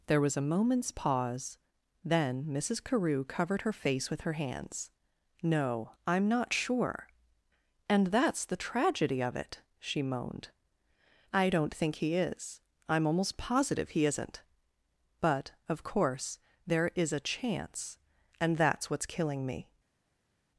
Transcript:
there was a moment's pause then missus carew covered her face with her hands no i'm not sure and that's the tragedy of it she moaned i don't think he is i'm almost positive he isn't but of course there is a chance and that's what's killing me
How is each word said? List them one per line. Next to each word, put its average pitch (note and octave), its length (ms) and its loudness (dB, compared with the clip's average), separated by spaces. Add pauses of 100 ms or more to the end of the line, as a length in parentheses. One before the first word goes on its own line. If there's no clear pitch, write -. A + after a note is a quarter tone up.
there D3+ 140 4
was C#3+ 160 2
a C#3 40 0
moment's G#3+ 500 2
pause B2+ 640 -2 (460)
then D3 480 0
missus D#3+ 280 -2
carew D#3+ 440 0
covered F#3 380 -2
her A3 120 -4
face C3+ 360 -2
with D#3 120 -4
her E3 120 -2
hands C3 560 -6 (540)
no C3 480 0 (160)
i'm F#3+ 200 2
not A#3 260 0
sure - 540 -2 (800)
and G3+ 200 6
that's A#3 380 2
the F#3+ 100 -4
tragedy F3+ 680 0
of B2 140 -2
it - 280 -8 (140)
she - 240 -4
moaned C3 460 -4 (840)
i F#3+ 160 4
don't E3+ 240 2
think D3+ 220 0
he D#3+ 200 0
is - 460 -4 (280)
i'm D#3+ 180 2
almost F3+ 300 0
positive - 540 0
he D3+ 140 2
isn't - 380 -4 (760)
but C#3 320 0 (160)
of D#3+ 160 -2
course C3+ 520 0 (300)
there E3 300 2
is E3+ 160 2
a C#3+ 80 0
chance - 800 -6 (420)
and E3 160 2
that's D3+ 320 2
what's - 160 -4
killing C#3+ 400 -4
me - 300 -8 (840)